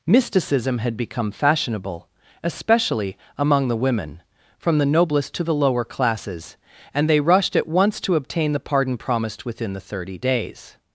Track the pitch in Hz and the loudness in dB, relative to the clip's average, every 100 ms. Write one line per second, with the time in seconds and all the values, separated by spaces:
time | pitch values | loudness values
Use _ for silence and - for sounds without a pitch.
0 | - 233 240 185 - 139 123 123 120 110 | 4 4 4 -2 0 0 0 -2 -2 -4
1 | 117 - 107 - 143 156 - 107 92 85 | -6 -2 -4 2 2 2 -2 -4 -4 -8
2 | _ _ _ _ 170 - - 226 - 117 | _ _ _ _ -8 -6 2 2 2 -2
3 | 98 - - - 147 143 131 113 131 117 | -2 -6 -16 -2 2 2 2 0 0 0
4 | 78 85 _ _ _ _ 170 151 143 156 | -4 -12 _ _ _ _ 0 2 2 2
5 | 170 147 - - 165 151 139 123 117 - | 2 0 -2 -6 -2 2 2 0 -4 -2
6 | 123 110 - 85 - - _ - - 139 | 0 0 -6 -10 -12 -20 _ -20 -6 -2
7 | 151 151 147 185 190 170 - 165 202 - | 2 2 4 4 4 -2 0 2 2 0
8 | - 165 135 170 151 147 - 139 131 127 | 0 -2 0 -2 0 -2 0 0 0 -2
9 | - 117 110 - 123 110 110 98 - 98 | -2 -2 -2 -6 -8 -4 -4 -4 -6 -8
10 | 90 92 127 123 90 - - - _ | -6 -4 0 0 -2 -12 -20 -20 _